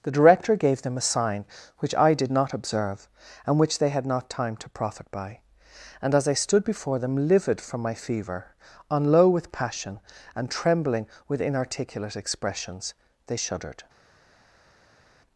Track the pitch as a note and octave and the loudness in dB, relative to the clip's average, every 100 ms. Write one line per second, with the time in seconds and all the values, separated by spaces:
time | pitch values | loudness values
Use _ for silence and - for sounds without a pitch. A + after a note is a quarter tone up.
0 | - C#3 D#3+ F#3 - G#3+ C#3+ C3+ C3 B2+ | -2 8 8 8 4 2 2 2 -4 -4
1 | - C3 A#2 G2+ G2+ - - _ C#3+ - | -2 0 0 -2 -8 -18 -20 _ -4 4
2 | D#3 D3+ C3 C3+ C3+ A2+ - G#2+ G#2 G2 | 4 4 2 0 0 -4 -4 -2 -2 -6
3 | - _ - - - D3+ D#3 - D3 C#3+ | -14 _ -20 -10 0 2 2 2 0 0
4 | C3 B2+ - - A#2 A2 - - G#2+ - | -2 -4 -4 -6 -4 -6 -14 -6 -6 -6
5 | - G2+ F#2+ A2 _ _ _ - - - | -12 -10 -10 -14 _ _ _ -20 -20 -8
6 | C#3 C#3+ C#3 C3+ - G3+ G#3+ G3+ - C3 | 0 0 2 -2 2 2 2 -6 -4 -4
7 | B2+ C3+ D3+ F#3+ - - - A#2+ A2+ A2+ | -2 -2 2 2 2 -4 -4 -6 -6 -8
8 | - A2+ F2+ F2+ - _ - - _ D3 | -6 -6 -4 -8 -10 _ -20 -20 _ 0
9 | D3 D#3+ F#3 F3 - - A#2+ - - G#2 | 4 6 6 4 -4 -8 -6 -6 -12 -14
10 | - - - - B2 - E3+ E3+ D3 A2+ | -18 -20 -14 -8 -8 -2 0 2 2 -2
11 | G#2+ - _ C#3 F2+ C3+ B2+ - B2+ A2 | -4 -16 _ -4 -2 -2 -4 -6 -8 -8
12 | G#2 G#2 - - G2+ G2 - F#2 - - | -8 -8 -8 -6 -6 -6 -10 -12 -14 -16
13 | _ _ - A#2 - F2 E2+ - - _ | _ _ -8 -6 -4 -6 -8 -14 -20 _
14 | _ _ _ _ _ _ _ _ _ _ | _ _ _ _ _ _ _ _ _ _
15 | _ _ _ | _ _ _